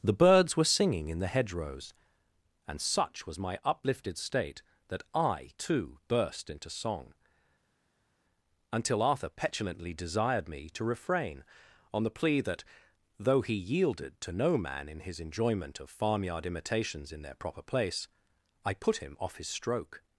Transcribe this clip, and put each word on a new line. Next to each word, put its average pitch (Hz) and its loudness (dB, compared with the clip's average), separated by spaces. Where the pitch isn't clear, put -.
The 104 4
birds 180 8
were 160 4
singing 107 2
in 82 -2
the - 0
hedgerows, 85 -2
and 76 -8
such - 0
was 80 -8
my 92 -4
uplifted 135 -2
state 87 -4
that - -6
I, 98 0
too, 87 -2
burst 113 -2
into 78 -12
song, 95 -6
until 113 2
Arthur 135 2
petulantly 87 -4
desired 95 0
me 78 -10
to 113 -6
refrain, 117 -2
on 107 2
the 110 0
plea 151 2
that, - -4
though 131 6
he 113 0
yielded 107 0
to 87 -8
no 135 2
man 71 -4
in 78 -10
his 87 -10
enjoyment 85 0
of 69 -12
farmyard 95 0
imitations 87 -2
in 76 -12
their 69 -12
proper - -10
place, 113 -2
I 98 0
put - 0
him 73 -10
off - -6
his 104 -10
stroke. - -4